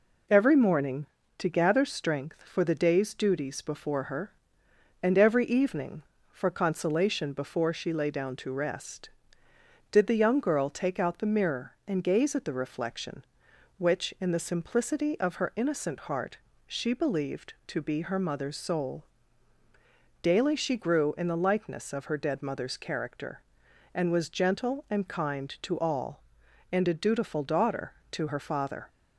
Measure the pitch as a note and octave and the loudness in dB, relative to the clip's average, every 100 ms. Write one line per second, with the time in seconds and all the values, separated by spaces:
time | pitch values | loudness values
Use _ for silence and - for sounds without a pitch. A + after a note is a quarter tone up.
0 | _ _ _ G#3 A#3+ D4+ A3 D#3 C#3 C3 | _ _ _ 6 8 8 8 4 0 -4
1 | D3+ _ _ - F#3 E3+ F3 G#3+ C#4+ - | -8 _ _ -4 -2 4 4 4 2 -2
2 | - D3 D3 - - - E3 D3+ F3 E3+ | -2 -2 -6 -14 -6 -2 0 2 4 4
3 | G#3 - G#3 F3 C#3 - - D3 - C#3+ | 2 -2 0 0 -4 -8 -8 -6 -4 -4
4 | B2+ C#3 G#3+ _ _ _ _ _ _ _ | -4 -6 -8 _ _ _ _ _ _ _
5 | F3+ F#3+ G#3+ A#3+ - B3 C#4 D#3 C3 D#3 | 2 6 6 6 2 2 2 -2 -8 -12
6 | - _ _ - F#3 - F3 D#3+ E3+ D#3 | -18 _ _ -2 -2 2 0 0 -2 2
7 | G3+ - D3 C#3 C#3+ E3+ E3 E3 F3 D#3+ | 0 0 -6 -6 -4 0 0 -2 -4 -2
8 | D#3 D3 C3+ B2+ C3 C3 D3 - - - | -2 -4 -6 -8 -6 -4 -4 -6 -12 -16
9 | - _ _ _ _ _ - - _ G#3 | -20 _ _ _ _ _ -20 -20 _ 4
10 | G#3 A3+ A3 C#4 G3+ D3 C#3 - F#3 F#3 | 6 4 4 4 2 2 0 -2 -2 0
11 | F3 - G#3+ G#3+ F#3 B2+ - _ - F#3+ | -2 0 0 2 2 0 -8 _ -4 -2
12 | F3+ G3+ D4 C#4 - B2+ B2+ - A#2 - | 2 2 2 -2 -4 -4 -6 -4 -6 -6
13 | - - _ _ _ - _ _ F3 F#3 | -12 -12 _ _ _ -20 _ _ 2 2
14 | - - F3+ E3+ - E3+ - A#3+ - D4+ | -2 -4 -2 -2 -2 -6 0 -2 0 -2
15 | D4+ D4+ F3+ - F3+ - C4 C#4+ F3 C#3 | -2 -2 -4 -2 -4 -2 -4 -2 -6 -8
16 | - C#3 - - _ _ _ - A#3 B3 | -6 -4 -4 -10 _ _ _ -6 -4 -2
17 | D#4+ E3+ C#3+ C3 - - - E3 D3 D3+ | 0 0 -2 -8 -12 -20 -8 -6 -4 -4
18 | E3+ F#3+ F#3 C#3+ C#3+ D3+ - E3 C3 C#3+ | -2 -2 -2 -2 -6 -8 -4 -4 -4 -8
19 | _ _ _ _ _ _ _ _ _ _ | _ _ _ _ _ _ _ _ _ _
20 | _ _ E3+ F#3 C#4 D4+ - B3 E3+ E3 | _ _ 2 4 4 0 -2 -2 2 2
21 | D3 - F3 E3+ F#3+ G#3+ - - - C#3 | 2 0 -2 0 2 0 -2 -12 -8 -10
22 | - D3+ D3+ C3+ C#3 C3+ C3 - - C3+ | -6 -4 -2 -4 -6 -6 -6 -8 -6 -6
23 | A#2+ - - - _ _ _ _ _ F#3 | -6 -8 -12 -12 _ _ _ _ _ -2
24 | F3+ E3+ D#3 - F#3 G3 B3 C#4 - G#3 | 0 0 -2 0 0 0 -2 -6 -4 -4
25 | F#3+ - D3 C#3 C#3 - - D#3 E3 C#3 | -4 -4 -4 -4 -8 -12 -6 -2 0 -2
26 | B2 - - _ _ _ _ F#3 F3+ E3 | -6 -12 -20 _ _ _ _ 0 0 2
27 | G#3 A3+ G#3 D3+ C#3+ D#3+ A3+ - - _ | 0 0 -2 -4 -2 0 0 -2 -10 _
28 | _ - D#3 D3 - D3 C#3 - - _ | _ -6 -4 -4 -4 -4 -4 -6 -14 _
29 | _ | _